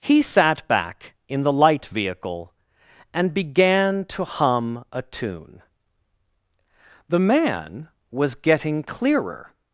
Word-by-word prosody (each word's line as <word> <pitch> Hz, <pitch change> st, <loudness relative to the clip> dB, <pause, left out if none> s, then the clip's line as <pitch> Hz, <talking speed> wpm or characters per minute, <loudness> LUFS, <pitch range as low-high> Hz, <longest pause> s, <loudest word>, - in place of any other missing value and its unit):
He 295 Hz, +1 st, +5 dB
sat 160 Hz, -, +3 dB
back -, -, -2 dB
in 135 Hz, +1 st, -3 dB
the 145 Hz, 0 st, +2 dB
light 150 Hz, 0 st, +4 dB
vehicle 90 Hz, -4 st, -6 dB, 0.6 s
and 175 Hz, 0 st, 0 dB
began 195 Hz, +3 st, +3 dB
to 190 Hz, 0 st, -6 dB
hum 120 Hz, -6 st, -1 dB
a 125 Hz, -, -7 dB
tune. 105 Hz, -10 st, -10 dB, 1.5 s
The 175 Hz, 0 st, +2 dB
man 225 Hz, -, 0 dB, 0.2 s
was 135 Hz, +1 st, -2 dB
getting 155 Hz, +1 st, +1 dB
clearer. 275 Hz, -, -3 dB
155 Hz, 110 wpm, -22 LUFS, 125-190 Hz, 1.5 s, He